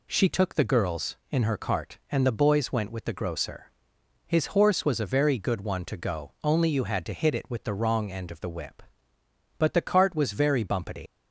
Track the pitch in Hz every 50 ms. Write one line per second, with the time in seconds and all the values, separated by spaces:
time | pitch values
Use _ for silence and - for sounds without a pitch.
0 | _ - - - 196 175 - - 185 - - - 135 107 135 117 101 90 85 82
1 | - - - _ _ _ - 131 117 110 107 - - - 110 82 71 _ - _
2 | _ _ - 135 131 131 117 101 147 147 147 151 135 - - 120 104 98 110 113
3 | _ - 101 - 110 92 82 - - - 80 - - _ _ _ _ _ _ _
4 | _ _ _ _ _ _ 165 170 - - - 196 208 208 196 - - 151 123 -
5 | 107 87 127 135 143 151 139 110 - - 117 95 98 107 98 92 87 - 107 87
6 | - 98 82 78 73 - _ _ - 151 156 170 165 165 147 135 117 92 110 92
7 | 82 - 92 - - 156 131 110 - - 123 113 _ 110 101 98 113 113 113 110
8 | 107 98 92 95 92 85 87 - - 90 82 85 76 69 - - - - _ _
9 | _ _ _ _ _ _ _ _ _ _ _ _ 165 - - 165 - - - 185
10 | 190 190 175 151 147 120 101 101 147 147 143 123 107 - 101 92 90 - 85 80
11 | 78 - _ _ _ _